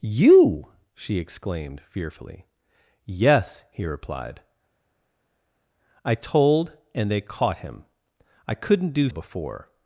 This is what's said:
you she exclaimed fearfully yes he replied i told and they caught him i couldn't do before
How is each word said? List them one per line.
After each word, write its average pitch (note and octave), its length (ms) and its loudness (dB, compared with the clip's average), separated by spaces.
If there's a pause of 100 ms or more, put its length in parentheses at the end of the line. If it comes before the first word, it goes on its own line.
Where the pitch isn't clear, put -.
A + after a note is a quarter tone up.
you B2+ 680 6 (220)
she G2+ 240 -4
exclaimed D#2+ 640 -8
fearfully - 680 -12 (580)
yes A2 680 0
he G2+ 140 -8
replied C#2 560 -10 (1600)
i A#2 100 0
told D3+ 640 0 (160)
and G#2 160 -4
they G#2 120 -2
caught - 380 -4
him A#1+ 260 -16 (640)
i A2+ 60 -4
couldn't F#3 360 0
do C#3 180 -2
before D#2 600 -10 (160)